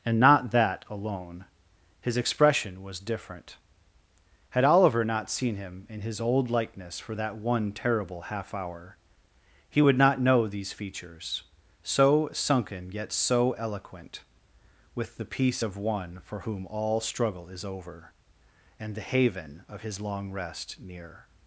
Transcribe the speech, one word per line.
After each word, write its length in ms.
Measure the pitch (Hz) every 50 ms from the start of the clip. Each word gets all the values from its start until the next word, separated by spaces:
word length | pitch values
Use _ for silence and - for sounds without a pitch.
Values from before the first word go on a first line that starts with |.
| _
And 140 | 120 113 110
not 320 | 123 139 147 123 123 117
that 320 | - 120 113 98 92 - - -
alone. 560 | 107 101 101 107 101 92 90 87 87 87 101 _ _ _ _ _ _ _ _ _ _ _
His 160 | - 123 113
expression 640 | 123 120 - - - 151 151 139 - - 101 92 92
was 180 | 95 98 95 90
different. 580 | 98 107 113 107 - - 90 87 _ - - _ _ _ _ _ _ _ _ _ _ _ _ _ _ _ _ _ _ _
Had 140 | - 127 127
Oliver 420 | 139 165 185 190 151 113 117 113
not 240 | 110 113 110 107 -
seen 280 | - - 135 120 107
him 260 | 101 98 90 90 92 98 -
in 120 | 110 104
his 180 | 98 113 107 98
old 300 | 113 117 127 135 131 117
likeness 500 | 120 117 113 - - 92 90 87 - -
for 140 | - - 110
that 220 | 101 110 110 101
one 360 | 113 104 117 120 117 107 104
terrible 500 | 101 - - 123 120 107 101 82 90 85 85 -
half 240 | 107 101 95 - -
hour, 440 | 101 92 87 85 85 87 95 - _ _ _ _ _ _ _ _ _ _ _ _ _ _ _
he 120 | - 147
would 180 | 147 143 131
not 240 | 127 135 139 135 113
know 260 | 123 127 131 123 113
these 240 | 104 101 101 98 -
features, 680 | - - 104 98 - - 90 82 85 80 - - - - - _ _ _ _ _ _ _ _
so 460 | - - - 135 139 147 151 156 -
sunken, 580 | - - - - 139 127 101 - 101 92 90 92
yet 220 | 92 104 107 -
so 420 | - - - - 123 120 120 127 123
eloquent 640 | - 113 113 104 98 - - - 87 - - - - _ _ _ _ _ _ _ _ _ _ _ _ _ _ _
with 220 | 120 113 - -
the 80 | - 107
peace 380 | - - - 131 127 120 -
of 140 | 117 104 95
one 440 | 101 101 110 110 101 90 85 87 90 -
for 160 | - 104 98
whom 260 | - 110 107 95 95 85
all 300 | - 107 110 110 110 113
struggle 500 | - - - - 120 110 95 90 85 87
is 120 | 95 92 98
over, 480 | 98 95 95 85 87 80 82 82 - _ _ _ _ _ _ _ _ _ _ _ _ _ _
and 160 | 107 107 104
the 60 | 104
haven 600 | 98 - 131 131 127 117 90 92 80 73 71 85 -
of 140 | - 104 98
his 180 | - 110 101 95
long 300 | 104 104 101 98 101 98
rest 460 | 95 98 90 82 87 - - - - -
near. 480 | - 92 90 87 85 82 76 - - _ _ _ _